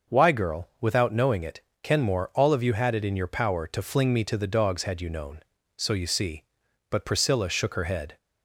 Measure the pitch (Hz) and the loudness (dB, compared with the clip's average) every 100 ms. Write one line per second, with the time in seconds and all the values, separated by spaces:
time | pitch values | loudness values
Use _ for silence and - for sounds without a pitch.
0 | _ 120 170 127 87 80 - _ 113 123 | _ 4 4 4 -2 -4 -10 _ 0 2
1 | 120 110 131 101 80 - _ _ - 151 | 2 2 2 0 -4 -12 _ _ 0 0
2 | 113 92 92 - 143 139 120 107 123 110 | 2 0 0 2 2 4 2 2 0 0
3 | 101 98 90 - 113 87 80 - - 139 | 0 -2 -2 -2 0 0 -4 -6 -2 0
4 | 131 120 107 110 101 110 104 90 - 87 | 2 2 0 -2 0 2 0 0 -4 -4
5 | 87 80 71 78 _ _ _ - - 101 | -6 -6 -8 -14 _ _ _ -8 -4 -2
6 | 87 - 98 76 _ _ _ _ _ 107 | -2 -2 -4 -6 _ _ _ _ _ -6
7 | - 107 - 131 90 - 107 - 85 90 | -2 0 2 0 0 -2 -2 -2 -2 -4
8 | 73 - _ _ | -6 -16 _ _